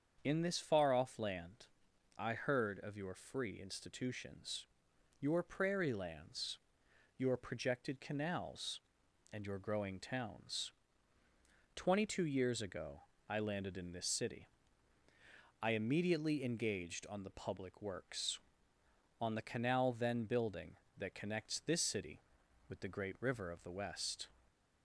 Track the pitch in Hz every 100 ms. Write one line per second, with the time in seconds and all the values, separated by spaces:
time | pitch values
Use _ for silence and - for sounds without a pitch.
0 | _ - 135 160 170 - - 156 147 123
1 | 127 - 107 92 85 110 - _ _ _
2 | _ - 107 113 - 135 107 98 104 101
3 | 95 90 - 135 117 90 92 - - -
4 | 127 131 73 - - - - _ _ _
5 | _ _ 139 170 170 - 190 196 165 107
6 | 90 78 - - - - _ _ _ -
7 | _ - 131 123 - 123 131 123 - 135
8 | - 143 156 160 80 - - - _ _
9 | _ _ - 107 101 98 95 107 98 95
10 | - 127 113 73 - - - _ _ _
11 | _ _ _ _ _ - _ - - 190
12 | 214 - 165 135 123 117 101 87 78 71
13 | - _ - 107 104 101 98 92 90 87
14 | - - 117 - - _ _ _ _ _
15 | _ _ - - - _ 110 110 110 156
16 | 175 165 156 151 127 113 113 98 87 -
17 | - 104 95 - - 95 92 - 104 87
18 | - - - - - _ _ _ _ _
19 | _ _ 113 110 - 123 120 127 127 117
20 | 120 120 110 120 113 90 82 - _ -
21 | 95 - 104 107 - - - 165 - 107
22 | 78 87 _ _ _ _ - 98 101 98
23 | 95 92 123 120 90 85 90 90 95 -
24 | - - - - _ _ _ _